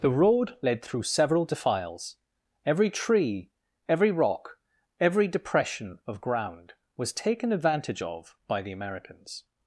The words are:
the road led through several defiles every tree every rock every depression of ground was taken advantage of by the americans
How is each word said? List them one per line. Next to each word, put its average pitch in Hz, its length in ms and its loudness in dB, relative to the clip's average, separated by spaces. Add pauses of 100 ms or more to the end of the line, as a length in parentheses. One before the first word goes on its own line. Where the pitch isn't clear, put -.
the 143 80 4
road 208 540 4
led 120 180 0
through 117 220 -4
several 160 420 2
defiles 92 680 -2 (500)
every 175 240 2
tree 123 600 0 (360)
every 175 240 4
rock 143 460 0 (420)
every 190 280 2
depression 131 800 -2
of 104 140 -8
ground 95 500 -6 (240)
was 123 160 -4
taken 233 400 -2
advantage 156 500 0
of 85 360 -8 (100)
by 101 160 -2
the 98 100 -10
americans 95 720 -12 (220)